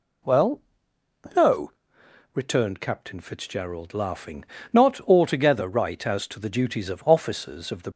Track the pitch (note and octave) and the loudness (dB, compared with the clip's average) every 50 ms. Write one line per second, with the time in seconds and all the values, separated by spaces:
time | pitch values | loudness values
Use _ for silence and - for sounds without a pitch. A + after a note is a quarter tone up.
0 | _ _ _ _ _ C3+ B2+ C3+ E3+ A#3 D4 - _ _ _ _ _ _ _ _ | _ _ _ _ _ 2 4 4 4 2 0 -6 _ _ _ _ _ _ _ _
1 | _ _ _ _ _ - - F4+ E4 G3+ G#2 D2+ C#2+ - _ _ _ _ _ _ | _ _ _ _ _ -2 2 4 4 4 4 2 -4 -12 _ _ _ _ _ _
2 | _ _ _ _ _ _ _ C#3 B2+ - - A#2 A2+ G2+ F#2+ - - - A2+ - | _ _ _ _ _ _ _ -8 -6 0 0 0 0 0 -4 -8 -6 -8 -8 -8
3 | _ - - F2 - - - - - - - G2+ F#2 F2+ F2 E2 E2 E2+ - G#2 | _ -14 -14 -14 -12 -14 -14 -14 -14 -8 -8 -8 -8 -6 -10 -10 -12 -8 -6 -4
4 | G#2 F#2 F2 - - - D#2 C#2+ - _ - - - - - A#3 B3+ C4+ C4+ - | -4 -4 -6 -10 -12 -14 -14 -14 -16 _ -20 -20 -10 2 4 6 6 6 2 -2
5 | - - F#3 F3+ E3 - - C3+ C#3 D3+ C#3 G#2 G#2 F#2 F#2+ A#2 G2+ E2+ F2 - | 4 4 6 6 6 2 0 2 4 2 4 2 -2 -2 -2 -2 -2 -2 -6 -6
6 | - A#2+ G2+ G2+ - - - G#2 G2+ A2 F2+ B2 B2+ B2 - A2+ F#2+ F#2+ F#2 - | -4 -4 -4 -4 -6 -10 -12 -10 -8 -4 -2 -2 -2 -2 -2 -6 -6 -6 -8 -4
7 | - D3+ D#3+ D#3 - - G2+ - - - C#2 E2 F2 - A2+ F2+ - G2 - | 4 4 4 4 4 -6 -8 -8 -10 -12 -14 -12 -10 -10 -10 -8 -8 -12 -10